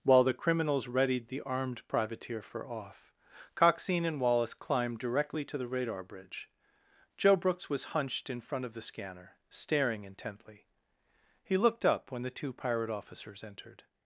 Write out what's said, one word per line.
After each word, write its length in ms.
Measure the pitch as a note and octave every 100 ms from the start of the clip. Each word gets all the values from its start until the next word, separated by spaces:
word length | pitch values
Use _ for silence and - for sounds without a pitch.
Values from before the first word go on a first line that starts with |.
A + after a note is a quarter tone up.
While 200 | C3 C3
the 100 | B2+
criminals 540 | B2 - E3 D#3 C#3 B2
readied 400 | B2 C3 B2+ A#2
the 140 | C3
armed 460 | - C3 C3 A#2+ -
privateer 540 | B2+ A2 A2+ - A2+
for 260 | - A2+ B2
off, 460 | A2+ G2 - _ _ _ - -
Coxine 520 | - E3+ E3 - F3
and 140 | E3+ D3+
Wallace 360 | B2 A#2+ A#2
climbed 420 | - - C3+ A#2+ A2+
directly 460 | B2 B2+ D3 E3
to 140 | C#3 C#3
the 80 | B2
radar 360 | B2+ A#2+ F#2+
bridge. 460 | F#2+ G2 F#2+ - - _ _ _ _ _ _ -
Joe 180 | G3+
Brooks 340 | F#3+ F#3+ F3+ -
was 260 | C#3 -
hunched 340 | D#3+ C#3 - -
in 120 | B2
front 240 | - C3+
of 80 | B2
the 80 | A2+
scanner, 540 | - - G2 F2+ F#2 _ _
staring 540 | - - D3+ C3 A2
intently. 640 | G2 G2 A2 G2 - G#2 _ _ _ _ _ _ _ _
He 140 | _ F#3+
looked 280 | A3+ A3+
up 260 | F3 G#2+ -
when 120 | B2
the 80 | B2
two 200 | - C#3
pirate 380 | B2 B2+ A#2 A2+
officers 540 | G#2+ - A2+ - G2+
entered. 400 | G#2+ G2+ A2 G#2+ _ _